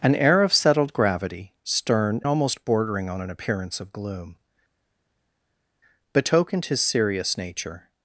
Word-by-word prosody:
An 130 +2 +5
air 150 +7 +5
of 200 -1 +2
settled 150 -1 +4
gravity, 95 -1 -2
stern 110 0 0
almost 145 -2 -1
bordering 110 -5 -1
on 90 +1 -7
an 95 - -8
appearance 95 -1 -6
of 100 -1 -15
gloom, 95 -5 -11 1.8
betokened 170 +5 +2
his 140 -5 -1
serious 105 -7 +1
nature. 90 -3 -9
105 Hz, 125 wpm, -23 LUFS, 95-140 Hz, 1.8 s, An